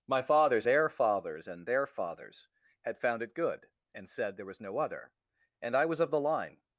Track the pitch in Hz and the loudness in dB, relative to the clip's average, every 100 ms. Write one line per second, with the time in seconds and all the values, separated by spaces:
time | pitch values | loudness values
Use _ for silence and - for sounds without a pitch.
0 | - 131 131 151 151 117 113 139 156 - | 2 0 6 6 6 4 4 4 2 2
1 | 113 101 85 78 90 87 87 127 139 - | 2 2 -2 -10 -10 -10 -2 0 0 -4
2 | 87 80 - - - _ _ _ 117 113 | -6 -6 -14 -18 -20 _ _ _ -10 -2
3 | 123 117 113 - 160 85 - _ _ - | -2 -2 -6 -2 -4 -4 -12 _ _ -16
4 | 95 - 104 98 98 95 101 113 139 76 | -12 -6 -6 -6 -12 -12 -8 -4 -4 -6
5 | - _ _ _ _ _ - 127 165 160 | -14 _ _ _ _ _ -2 2 2 0
6 | 165 147 143 147 80 - _ | 0 0 0 -2 -4 -12 _